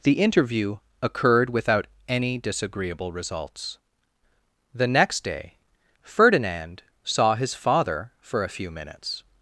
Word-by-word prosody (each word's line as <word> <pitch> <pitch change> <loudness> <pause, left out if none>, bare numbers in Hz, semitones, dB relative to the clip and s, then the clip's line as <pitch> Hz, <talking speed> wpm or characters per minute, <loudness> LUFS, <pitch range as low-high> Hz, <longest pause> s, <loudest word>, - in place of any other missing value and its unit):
The 140 - +6
interview 120 - +2 0.2
occurred 120 0 +3
without 110 -3 +1 0.2
any 125 0 -1
disagreeable 95 -5 -5
results. 90 0 -8 1.0
The 125 0 +1
next 125 - +4
day, - - -8 0.5
Ferdinand 85 -1 +3 0.2
saw 110 0 +3
his 130 +2 -3
father - - 0
for - - -3
a - - -4
few 90 - -9
minutes. 80 -2 -9
110 Hz, 115 wpm, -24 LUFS, 90-125 Hz, 1.0 s, The